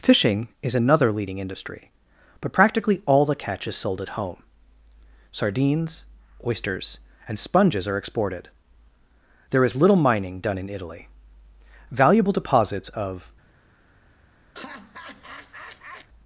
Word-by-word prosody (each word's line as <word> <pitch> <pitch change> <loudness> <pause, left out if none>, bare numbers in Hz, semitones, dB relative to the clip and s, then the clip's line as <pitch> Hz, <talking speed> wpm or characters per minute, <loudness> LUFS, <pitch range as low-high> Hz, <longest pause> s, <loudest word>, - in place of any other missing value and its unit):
Fishing 120 - +5 0.2
is 125 -3 -3
another 130 +1 +4
leading 100 -3 -6
industry, 95 -1 -10 0.5
but - - -7
practically 205 -1 +3
all 140 +1 +6
the 145 0 0
catch - - -7
is - - -5
sold 95 0 -3
at 95 - -8
home. - - -8 0.9
Sardines, 140 +9 -1 0.4
oysters, - - -4 0.3
and 105 - -7
sponges 175 - +2
are 100 -1 -2
exported. 100 -3 -5 1.0
There 130 -1 +4
is 125 - 0
little 185 +8 +6
mining 100 - +1
done 100 -1 -3
in 95 +2 -10
Italy. 85 -8 -12 0.8
Valuable 195 - +5
deposits 100 - 0
of 95 -4 -8
120 Hz, 110 wpm, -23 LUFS, 100-160 Hz, 1.0 s, all